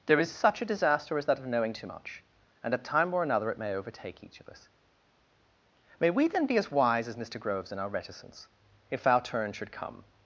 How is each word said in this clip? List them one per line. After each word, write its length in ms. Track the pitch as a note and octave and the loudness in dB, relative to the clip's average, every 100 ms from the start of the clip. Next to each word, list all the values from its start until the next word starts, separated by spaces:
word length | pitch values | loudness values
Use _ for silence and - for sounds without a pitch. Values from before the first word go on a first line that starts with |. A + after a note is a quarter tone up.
| - | 6
There 120 | D3+ | 4
is 120 | - | 4
such 300 | - A3 - | 4 2 2
a 100 | A3 | -4
disaster 460 | G3+ D#3+ D3 - D3 | 0 2 2 0 -2
as 80 | |
that 120 | C#3+ C3+ | 0 0
of 80 | |
knowing 280 | C3 A#2 A2+ | 0 0 0
too 140 | A2 G2 | -4 -10
much, 380 | - - - _ _ _ _ | -12 -14 -18 _ _ _ _
and 100 | A#2 | -4
at 100 | A#2+ | -4
time 300 | - D3+ F3 | 0 2 2
or 80 | F3+ | 0
another 280 | D#3+ A2+ G#2+ | 2 2 0
it 80 | A2 | -2
may 160 | G#2+ | -2
overtake 500 | G2 G2 - G2 - | -4 -6 -12 -14 -14
each 160 | - - | -20 -20
of 80 | - | -20
us. 220 | - - _ _ _ _ _ _ _ _ _ _ _ _ - | -20 -20 _ _ _ _ _ _ _ _ _ _ _ _ 0
May 120 | E3+ | 2
we 160 | F#3+ D#4+ | 4 2
then 180 | F#4 | 2
be 120 | C4+ A#3 | 2 2
as 120 | - | 2
wise 380 | C#3+ B2 A#2 A#2 | 4 4 4 0
as 80 | A2 | -8
Mister 220 | A2+ A2+ | -8 -6
Groves 340 | A2 G2 F#2 | -2 -2 -4
in 60 | G2 | -6
our 100 | G2 | -4
reticence, 580 | G2 F2 - G2+ - - _ _ _ _ | -4 -6 -16 -18 -20 -20 _ _ _ _
if 160 | C3+ C3+ | 0 4
our 160 | B2 | 4
turn 300 | - A#2 G#2+ | 2 -4 -4
should 180 | G2 G#2 | -6 -12
come. 340 | - - A#2+ - _ | -8 -10 -12 -20 _